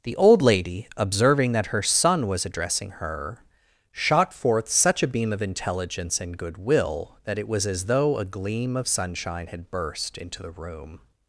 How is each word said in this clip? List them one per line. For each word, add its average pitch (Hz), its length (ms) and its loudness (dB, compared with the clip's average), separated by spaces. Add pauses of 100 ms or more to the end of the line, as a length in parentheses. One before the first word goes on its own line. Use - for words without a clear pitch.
The 120 120 -6
old 208 260 8
lady, 95 460 4 (100)
observing 120 540 4
that 110 160 0
her 104 160 -2
son 165 440 2
was 95 180 -2
addressing 95 460 -4
her, 80 520 -8 (480)
shot - 420 2
forth 113 360 2
such - 340 4
a 156 40 2
beam 113 240 -2
of 104 100 -4
intelligence 90 800 -4
and 87 180 -8
goodwill 87 880 -2
that 101 120 -4
it 104 100 -6
was 104 200 0
as 95 180 -4
though 135 340 2
a 104 80 -2
gleam 110 520 -4
of 127 100 -4
sunshine 87 600 -4
had 87 220 -12
burst - 480 -6
into 87 240 -12
the 87 100 -10
room. 82 500 -12 (260)